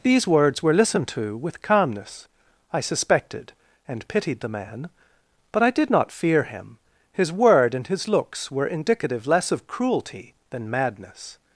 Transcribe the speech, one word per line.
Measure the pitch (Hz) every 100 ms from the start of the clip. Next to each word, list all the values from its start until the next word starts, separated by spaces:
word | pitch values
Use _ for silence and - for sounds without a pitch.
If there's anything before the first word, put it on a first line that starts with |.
These | 254 254 190
words | 156 147 -
were | 160
listened | 165 220 202 -
to | - 107 110
with | 160 -
calmness. | - 208 165 104 95 - - _ _ _ _
I | 160
suspected | - - - 170 _ 107 - _ _ _ -
and | 117 -
pitied | 214 175 120
the | 117
man, | 107 98 113 165 _ _ _ _ _ _
but | 214
I | 233
did | 247 302
not | 196 -
fear | - 170 156
him. | 127 104 101 117 _ _ _
His | - 170
word | 180 240 160 120
and | 127
his | 127 185 -
looks | 190 - - -
were | 135 139
indicative | 165 151 226 143 123 120
less | 170 -
of | 151 -
cruelty | - 254 180 - 101 - _ _
than | 127 110
madness. | 127 127 98 95 - - - _